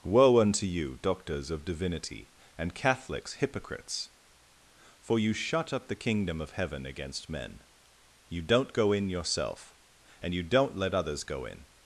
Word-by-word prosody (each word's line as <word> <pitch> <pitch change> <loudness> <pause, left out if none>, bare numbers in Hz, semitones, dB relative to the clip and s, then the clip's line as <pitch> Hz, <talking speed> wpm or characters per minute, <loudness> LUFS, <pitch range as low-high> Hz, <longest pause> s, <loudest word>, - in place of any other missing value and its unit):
"Woe 120 +5 +9
unto 105 -1 +4
you, 80 -9 -3
doctors 70 +2 -2
of 80 -2 -5
divinity 85 -1 -5 0.3
and 85 +1 -4
Catholics, 130 -1 0
hypocrites! - - -4 0.9
for 115 - +1
you 110 0 +3
shut 160 +8 -1
up 130 - -4
the - - -4
kingdom 100 -8 -1
of 80 - -8
heaven 65 - -4
against 65 0 -8
men; - - -9 0.7
you 85 0 -6
don't 120 +11 +4
go 100 - +4
in 100 -1 +2
yourself 90 -1 -2 0.4
and 90 - -4
you 90 - 0
don't 130 +10 +4
let 95 0 0
others 75 -6 -1
go - - -6
in. - - -13
95 Hz, 155 wpm, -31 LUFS, 80-115 Hz, 0.9 s, Woe